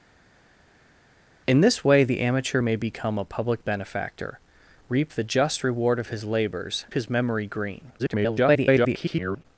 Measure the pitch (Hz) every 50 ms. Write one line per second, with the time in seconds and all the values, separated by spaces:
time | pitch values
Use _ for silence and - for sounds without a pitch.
0 | _ _ _ _ _ _ _ _ _ _ _ _ _ _ _ _ _ _ _ _
1 | _ _ _ _ _ _ _ _ _ - 131 139 180 247 247 - - 139 139 139
2 | 135 120 127 - 120 123 127 131 127 - - 131 123 113 113 104 120 113 - -
3 | - 113 107 104 98 - - - 110 120 117 - _ 110 104 101 95 - - 101
4 | - - _ - - - - - _ _ _ _ _ _ - _ _ _ 123 131
5 | 151 - - - 113 110 - 127 139 151 - - - 131 120 120 117 120 120 120
6 | 113 - 117 104 110 107 110 110 110 101 90 90 92 90 - - - - - 139
7 | 113 - 120 120 123 120 113 110 107 101 - 110 104 101 95 - - - - -
8 | - - - 107 104 117 113 120 123 147 147 135 123 131 135 127 120 131 113 -
9 | - - - 165 180 92 98 - - _ _